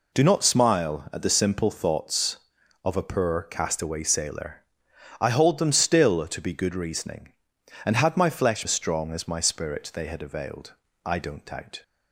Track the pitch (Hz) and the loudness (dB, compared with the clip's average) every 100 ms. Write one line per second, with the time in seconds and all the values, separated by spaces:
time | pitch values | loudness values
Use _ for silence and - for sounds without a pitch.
0 | _ - 147 202 - 127 120 95 82 76 | _ 4 4 6 2 4 4 4 0 -6
1 | - - 95 - 101 101 107 - 87 78 | -8 -4 0 2 2 2 -2 0 0 0
2 | - - - - _ _ _ _ 95 95 | -2 -4 -4 -6 _ _ _ _ -4 -4
3 | - 101 87 82 - - 80 - 78 78 | -4 -2 0 -2 -4 -6 -4 -4 -6 -6
4 | 80 - 76 - - - _ _ _ _ | -2 -2 -2 -8 -10 -14 _ _ _ _
5 | - - 117 120 160 151 160 139 - 165 | -20 -2 2 4 4 4 2 2 4 6
6 | 135 85 76 - 92 82 92 90 85 78 | 6 4 -2 -6 -6 -2 -2 -2 -4 -6
7 | - - - _ _ _ _ - 101 113 | -8 -14 -18 _ _ _ _ -4 0 4
8 | 160 185 175 - 127 107 - - - 80 | 4 4 0 2 0 0 -4 -2 0 -2
9 | 78 82 - 82 - - 80 73 - 85 | -2 -6 -4 -2 -2 -2 -6 -6 -8 -8
10 | 80 82 73 76 69 - - _ _ _ | -8 -8 -8 -8 -8 -10 -16 _ _ _
11 | - 87 73 73 - 67 - - _ _ | -4 -4 -4 -10 -10 -12 -12 -20 _ _
12 | _ | _